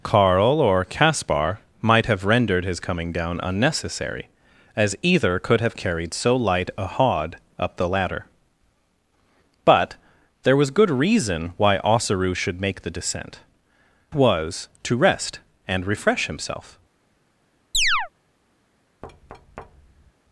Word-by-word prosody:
Karl 100 Hz, +7 st, +4 dB
or 95 Hz, -9 st, +3 dB
Caspar 125 Hz, -, +1 dB, 0.2 s
might 115 Hz, +1 st, +4 dB
have 105 Hz, -5 st, -1 dB
rendered 105 Hz, -5 st, +2 dB
his 90 Hz, -3 st, -4 dB
coming 85 Hz, -3 st, -6 dB
down 85 Hz, 0 st, -5 dB
unnecessary, 95 Hz, +2 st, -2 dB, 0.5 s
as 105 Hz, -2 st, +1 dB
either 170 Hz, -, +3 dB
could 115 Hz, +3 st, +1 dB
have 115 Hz, -1 st, -1 dB
carried 85 Hz, -3 st, -5 dB
so 120 Hz, +1 st, +2 dB
light 90 Hz, -7 st, 0 dB
a -, -, -5 dB
"hod" -, -, 0 dB, 0.2 s
up -, -, -5 dB
the 90 Hz, -, -1 dB
ladder; 95 Hz, -1 st, -3 dB, 1.4 s
but -, -, +5 dB, 0.5 s
there 130 Hz, -, +4 dB
was 140 Hz, -1 st, +2 dB
good 215 Hz, +9 st, +5 dB
reason 130 Hz, -, 0 dB
why 100 Hz, -2 st, +4 dB
Ossaroo 105 Hz, -4 st, +1 dB
should 90 Hz, 0 st, -4 dB
make 95 Hz, 0 st, -4 dB
the -, -, -8 dB
descent -, -, -7 dB, 0.7 s
was, 80 Hz, +1 st, +1 dB
to -, -, -1 dB
rest -, -, +1 dB, 0.3 s
and 95 Hz, -1 st, -3 dB
refresh 105 Hz, +1 st, 0 dB
himself. -, -, -10 dB
100 Hz, 115 wpm, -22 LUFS, 90-115 Hz, 1.4 s, but